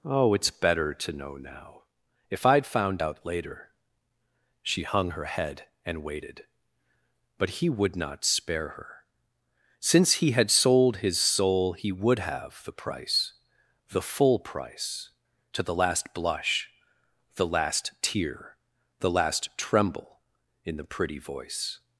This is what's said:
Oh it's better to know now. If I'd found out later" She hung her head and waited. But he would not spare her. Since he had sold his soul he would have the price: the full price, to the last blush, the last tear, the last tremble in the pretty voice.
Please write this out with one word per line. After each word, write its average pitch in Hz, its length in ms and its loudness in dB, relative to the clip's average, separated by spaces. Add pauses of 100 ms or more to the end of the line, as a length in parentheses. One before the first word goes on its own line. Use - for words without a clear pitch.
Oh 139 280 4
it's 98 160 2
better 82 460 2
to - 160 -8
know 69 260 -10
now. - 460 -18 (480)
If 95 120 -6
I'd 135 220 6
found 95 380 -2
out 78 240 -4
later" 85 460 -8 (920)
She - 200 -4
hung 92 300 0
her 78 140 -8
head 71 380 -6 (240)
and 80 180 -6
waited. 73 380 -10 (960)
But 98 260 -2
he 170 60 2
would 101 260 0
not 73 280 -6
spare 80 460 -2
her. - 180 -16 (920)
Since - 340 4
he 156 180 2
had 113 180 4
sold 127 480 6
his 92 200 0
soul 95 540 2
he 98 200 -4
would 107 260 2
have 69 480 -8
the - 60 -12
price: - 600 -4 (580)
the 95 120 0
full 131 360 4
price, - 760 -10 (420)
to - 80 -4
the 87 120 -2
last 87 380 2
blush, - 580 -2 (680)
the 92 100 2
last 82 460 -2 (100)
tear, - 540 -6 (440)
the 92 100 2
last 85 460 0
tremble - 640 0 (460)
in 80 100 -6
the 76 80 -10
pretty 76 360 -6
voice. - 600 -10 (200)